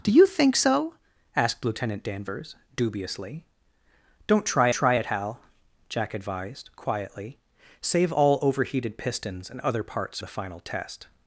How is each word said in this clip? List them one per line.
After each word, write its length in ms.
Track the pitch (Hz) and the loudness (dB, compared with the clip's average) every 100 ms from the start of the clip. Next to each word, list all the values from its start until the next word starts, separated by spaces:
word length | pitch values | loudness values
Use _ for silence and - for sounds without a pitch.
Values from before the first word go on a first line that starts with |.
"Do 80 | - | 6
you 140 | 247 | 8
think 300 | 381 - 277 | 8 6 4
so?" 400 | - 269 269 320 _ _ _ _ | 4 2 2 -2 _ _ _ _
asked 280 | - 117 - | 0 0 0
Lieutenant 380 | 120 110 117 101 | -4 -2 -4 -4
Danvers, 540 | - 98 101 110 156 - _ | -6 -8 -8 -10 -12 -20 _
dubiously. 720 | - 117 101 92 - 98 156 _ _ _ _ _ _ _ _ | -4 -2 -2 -8 -8 -10 -12 _ _ _ _ _ _ _ _
"Don't 220 | - 208 - | 2 2 4
try 220 | 143 123 | 2 4
try 220 | - 131 | 4 2
it, 120 | 123 - | 2 0
Hal," 340 | 104 101 117 - _ _ _ _ | -4 -4 -8 -18 _ _ _ _
Jack 260 | 120 107 | -4 -4
advised, 560 | 104 98 92 95 135 - | -6 -6 -8 -8 -14 -20
quietly. 640 | - - 107 98 - 107 - _ _ - _ | -10 -4 -4 -6 -10 -14 -16 _ _ -20 _
"Save 320 | - 175 180 | -2 2 2
all 280 | 156 143 139 | 4 4 6
overheated 560 | 139 135 131 135 117 - | 2 2 0 -2 -4 -4
pistons 520 | 127 - 107 92 92 | -6 -4 -8 -8 -12
and 100 | 127 | -6
other 240 | 143 113 | -4 -2
parts 340 | 101 113 98 - | -4 -6 -6 -8
the 80 | - | -10
final 320 | - 95 87 | -8 -8 -12
test." 480 | - 92 - - - _ | -8 -8 -8 -14 -20 _